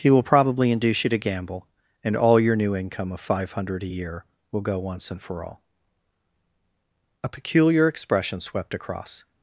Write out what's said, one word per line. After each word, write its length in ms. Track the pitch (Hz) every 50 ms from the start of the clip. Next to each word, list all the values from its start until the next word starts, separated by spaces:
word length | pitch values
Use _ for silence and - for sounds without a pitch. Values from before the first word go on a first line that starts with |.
He 80 | - 143
will 140 | 135 131 123
probably 480 | - 147 143 135 135 123 131 127 120
induce 320 | 117 113 113 117 107 - -
you 80 | 123
to 80 | 117 107
gamble 480 | - 107 95 92 90 90 90 92 _ _ _ _ _ _ _ _ -
and 140 | 110 104
all 220 | - 117 117 117 113
your 160 | 113 113 113
new 200 | 107 104 101 98
income 360 | 95 95 92 - - 95 92
of 100 | 92 -
five 300 | - - 101 95 95 90
hundred 320 | - 101 98 95 95 90 98
a 100 | 92
year 340 | 92 90 90 85 82 87 _ _ _ _ _ _
will 80 | - 104
go 180 | 101 107 98 92
once 320 | 92 95 90 90 - -
and 100 | 92 87
for 220 | - - 92 85
all." 180 | 87 82 - _ _ _ _ _ _ _ _ _ _ _ _ _ _ _ _ _ _ _ _ _ _ _ _ _ _ _ _ _ _ _ _ _ -
A 40 | -
peculiar 600 | - - _ - - 170 156 160 165 160 160 160
expression 500 | 156 - - - 110 95 90 - - 90
swept 340 | - - - 101 87 _
across 520 | - - - - 90 87 - - - - _ _ _ _